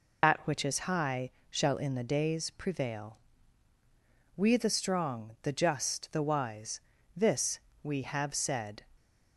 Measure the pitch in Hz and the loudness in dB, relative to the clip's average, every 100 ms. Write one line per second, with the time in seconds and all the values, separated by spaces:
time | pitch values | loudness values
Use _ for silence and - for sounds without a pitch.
0 | _ _ 156 - - 147 139 - - 180 | _ _ 4 4 -2 -2 -2 -2 -2 0
1 | 143 127 127 _ _ - 151 131 143 127 | 0 -2 -6 _ _ 2 2 2 0 -2
2 | 120 143 156 160 - - - 165 127 107 | 0 2 2 0 -4 -4 -4 -2 -4 -4
3 | 107 110 _ _ - _ _ _ _ _ | -10 -16 _ _ -20 _ _ _ _ _
4 | _ _ _ - 214 240 220 - - 185 | _ _ _ 2 4 4 4 0 0 0
5 | 156 117 110 113 151 135 170 139 - - | 0 -4 -10 -6 -4 2 2 2 -4 -6
6 | - 160 147 147 120 107 110 - _ _ | -4 -2 0 0 -2 -8 -12 -12 _ _
7 | _ 170 214 135 - - _ - 147 143 | _ 2 2 2 -2 -4 _ -12 -6 -4
8 | 123 143 143 - - 131 107 104 - - | -4 -4 -4 -4 -2 -2 -4 -12 -20 -20
9 | _ _ _ | _ _ _